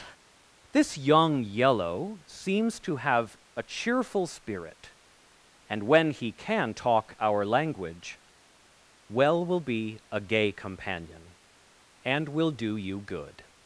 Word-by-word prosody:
This 280 Hz, -, +3 dB
young 150 Hz, -1 st, +5 dB
yellow 125 Hz, -, +1 dB
seems 215 Hz, +4 st, -1 dB
to 170 Hz, -5 st, -3 dB
have 115 Hz, -4 st, +1 dB, 0.2 s
a -, -, -4 dB
cheerful 230 Hz, -6 st, -1 dB
spirit, 100 Hz, -, -11 dB, 0.7 s
and 105 Hz, -1 st, -4 dB
when 155 Hz, +3 st, +7 dB
he 120 Hz, -6 st, -6 dB
can 205 Hz, -, -1 dB
talk 110 Hz, -3 st, +1 dB
our 105 Hz, -1 st, +2 dB
language 110 Hz, -, -2 dB, 0.9 s
well 145 Hz, +10 st, +4 dB
will 180 Hz, 0 st, 0 dB
be 110 Hz, -6 st, -4 dB
a 105 Hz, -, -2 dB
gay 105 Hz, +1 st, +2 dB
companion, 90 Hz, -4 st, -9 dB, 0.7 s
and 145 Hz, +4 st, 0 dB
will 160 Hz, +2 st, +1 dB
do 115 Hz, -6 st, -4 dB
you 100 Hz, -2 st, -6 dB
good. 100 Hz, -, -12 dB
120 Hz, 120 wpm, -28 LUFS, 105-160 Hz, 0.9 s, when